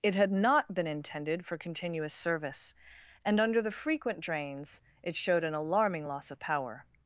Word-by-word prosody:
It 205 -2 +3
had 200 0 +5
not 230 +4 +4
been 180 -3 -1
intended 155 +2 -4
for 170 -1 -6
continuous 165 -2 -3
service, 160 -5 +2 0.5
and 210 +1 +3
under 225 +1 +4
the 220 - -2
frequent 245 - -2
drains 145 -5 -3 0.2
it 175 -1 -5
showed 175 -1 +4
an 160 -1 -1
alarming 165 0 +1
loss 140 0 -4
of 140 - -14
power. 145 -5 -3
170 Hz, 170 wpm, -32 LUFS, 150-205 Hz, 0.5 s, had